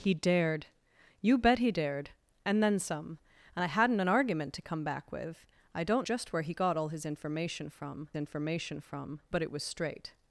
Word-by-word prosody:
"He 195 -2 +3
dared!" 160 -2 +3 0.6
"You 240 +7 +7
bet 240 0 +7
he 240 -1 +4
dared. 145 -6 -2 0.3
And 205 +2 +4
then 210 -2 +5
some. 160 -2 -5 0.4
And 175 - 0
I 180 - +3
hadn't 225 +4 +5
an 185 - +2
argument 185 - +3
to - - -7
come 160 -3 -5
back 145 -2 -5
with. 165 0 -9 0.3
I 165 - -1
don't 230 +8 +2
just 240 -3 -3
where 165 - +1
he 170 +2 -5
got 180 -3 +2
all 155 0 -1
his 160 0 -7
information 155 +1 -4
from 145 0 -11
information 150 0 -4
from, 140 0 -10
but 175 - 0
it 160 - -3
was 145 -1 -5
straight." - - -5
165 Hz, 200 wpm, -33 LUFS, 150-195 Hz, 0.6 s, You